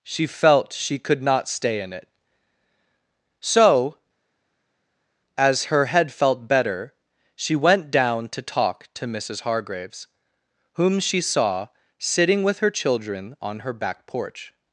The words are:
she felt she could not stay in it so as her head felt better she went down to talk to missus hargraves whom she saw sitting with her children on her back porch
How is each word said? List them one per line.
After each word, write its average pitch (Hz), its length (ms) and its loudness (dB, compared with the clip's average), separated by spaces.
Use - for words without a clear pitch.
she - 220 -4
felt 147 480 4
she - 260 -6
could 143 220 0
not 135 260 0
stay 110 340 -4
in 95 120 -10
it - 140 -14
so 156 580 4
as 135 280 2
her 143 200 2
head 156 260 0
felt 123 360 0
better 113 460 0
she - 200 -4
went 156 360 2
down 117 380 0
to - 120 -10
talk 110 540 -2
to 131 120 -8
missus 110 340 -8
hargraves 101 680 -6
whom 190 260 0
she 185 220 -2
saw 104 460 -2
sitting 190 460 0
with 196 160 0
her 208 120 0
children 110 680 -4
on 104 180 -6
her 120 140 -8
back 101 320 -6
porch - 480 -10